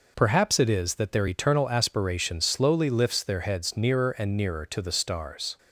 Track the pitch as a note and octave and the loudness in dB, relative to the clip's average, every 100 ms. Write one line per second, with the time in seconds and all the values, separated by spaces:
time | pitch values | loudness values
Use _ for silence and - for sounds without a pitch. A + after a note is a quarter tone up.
0 | _ - A2+ D#3 G#3 - A#2 G2+ F2 - | _ 2 4 4 4 2 2 2 0 -4
1 | G#2+ A2 G2 F2+ D3 D3 B2+ A#2+ A2+ A2 | -2 0 0 0 2 2 2 0 0 0
2 | F#2+ F2+ - E2+ - - C3+ E3 D3+ A#2 | -2 -2 -4 -2 -2 2 2 2 2 2
3 | A#2+ - - F#2+ G#2 F#2+ - - A#2 C3 | 2 0 -4 -4 -2 -4 -4 0 0 2
4 | B2+ - G2+ G2+ G2 D#2+ D#2 - F2+ - | 0 -2 -2 0 -2 -4 -6 -6 -4 -4
5 | - E2+ D2+ - - - _ | -2 -4 -6 -8 -10 -10 _